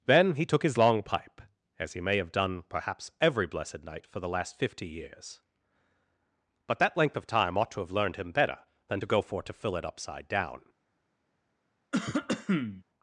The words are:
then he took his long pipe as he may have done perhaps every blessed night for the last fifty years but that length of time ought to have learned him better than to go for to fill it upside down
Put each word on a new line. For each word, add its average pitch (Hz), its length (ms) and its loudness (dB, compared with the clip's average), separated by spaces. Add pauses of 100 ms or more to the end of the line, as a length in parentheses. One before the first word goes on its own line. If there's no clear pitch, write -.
then 170 300 6
he 127 100 -2
took - 180 2
his 135 140 2
long 113 260 6
pipe - 380 -6 (360)
as 80 160 -6
he 92 80 -8
may 98 160 2
have 87 140 -2
done 92 380 0
perhaps - 500 -6
every 117 280 2
blessed 76 360 -8
night 80 240 -12
for - 140 -12
the 90 100 -6
last 90 300 -4
fifty - 280 -6
years - 540 -14 (1300)
but - 120 -2
that 190 200 2
length 151 180 2
of 101 80 -6
time 95 320 2
ought 110 140 0
to 104 100 -8
have 85 100 -8
learned 98 260 0
him 90 140 -8
better - 280 0 (300)
than 101 120 -2
to 101 80 -4
go 104 160 4
for 95 220 -6
to - 80 -12
fill 95 240 -4
it 82 100 -4
upside 71 420 -10
down 80 360 -4 (2500)